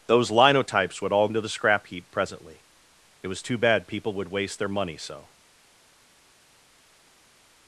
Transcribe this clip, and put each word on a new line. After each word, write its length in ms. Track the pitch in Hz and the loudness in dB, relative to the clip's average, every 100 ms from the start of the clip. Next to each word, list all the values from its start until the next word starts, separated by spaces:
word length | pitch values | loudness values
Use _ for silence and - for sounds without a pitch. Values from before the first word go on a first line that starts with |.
| - | 4
Those 240 | 120 110 | 2 4
linotypes 720 | 110 135 139 - 104 92 - | 6 6 6 2 0 0 -4
would 100 | 95 | 0
all 160 | 101 107 | 2 2
into 140 | 110 | -2
the 80 | 104 | -6
scrap 380 | - 110 101 - | -2 2 2 -2
heap 240 | - - | -16 -8
presently. 540 | 104 95 95 - 76 _ _ _ _ _ _ | -6 -6 -8 -20 -20 _ _ _ _ _ _
It 40 | 92 | -10
was 160 | 92 | -10
too 140 | - 120 | -6 0
bad 300 | 117 107 - | 2 2 0
people 260 | 104 110 | -8 -6
would 140 | 98 - | -8 -6
waste 300 | 98 98 - | -4 -6 -6
their 100 | 101 | -6
money 280 | 101 92 73 | -4 -6 -8
so. 320 | - 85 - _ _ _ _ _ _ _ _ _ _ _ _ _ _ _ _ _ _ _ _ _ _ _ | -14 -16 -18 _ _ _ _ _ _ _ _ _ _ _ _ _ _ _ _ _ _ _ _ _ _ _